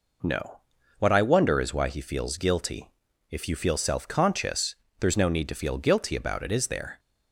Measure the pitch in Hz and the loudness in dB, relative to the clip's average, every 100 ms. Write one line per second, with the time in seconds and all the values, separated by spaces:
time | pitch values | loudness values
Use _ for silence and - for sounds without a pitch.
0 | _ _ 87 58 - - _ _ _ _ | _ _ -4 -2 -4 -16 _ _ _ _
1 | 101 101 110 180 123 71 64 73 69 71 | 4 4 6 4 6 2 0 -2 -2 -4
2 | - 71 62 82 90 87 - - - _ | -6 -6 -4 -2 2 2 -2 -10 -12 _
3 | _ _ _ 78 - 78 - 76 - 69 | _ _ _ -10 -6 -2 0 0 -2 -4
4 | - - 190 - - 50 - - _ _ | -2 0 2 0 -4 -4 -6 -8 _ _
5 | 95 101 90 82 76 - 73 65 135 214 | 0 4 2 2 -2 -4 -4 -2 2 2
6 | - 67 60 50 - 120 - - - - | 0 -4 -4 -6 -4 -2 -2 -6 -8 -16
7 | _ _ _ | _ _ _